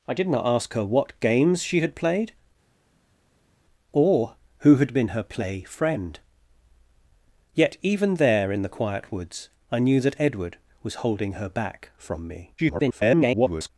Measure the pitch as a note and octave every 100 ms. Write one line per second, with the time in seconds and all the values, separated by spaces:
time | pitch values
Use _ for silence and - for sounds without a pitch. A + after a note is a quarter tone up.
0 | - B2+ F#3+ B2+ B2 A#2+ - A#2+ G2+ B2+
1 | - - A#2 A#2+ D#3 F3 - F3+ D#3 -
2 | E3 F#3 A3+ _ _ _ _ _ _ _
3 | _ _ _ _ _ _ _ _ _ D3
4 | E3 D#3 A#2 - _ _ D3 C3+ B2 B2
5 | G#2+ A2+ G#2 - F#2+ F#2+ F2+ - D#3+ C#3
6 | F2+ D2 _ _ _ _ _ _ _ _
7 | _ _ _ _ _ - D#3+ - F#3 G3+
8 | G3+ F3 C#3 G#2+ G2 G2+ G2 - G#2+ G2
9 | - F#2+ F2+ - - _ _ A#2+ B2+ C3+
10 | C3 - D3 G#2 F2 - _ _ A2 -
11 | A#2+ G#2 G2+ F#2+ G2 G#2 G#2 - - _
12 | - D#2+ E2 F2 F2+ - D#3+ A#2+ C3+ -
13 | - E3 B2+ A2+ B2+ D#3+ -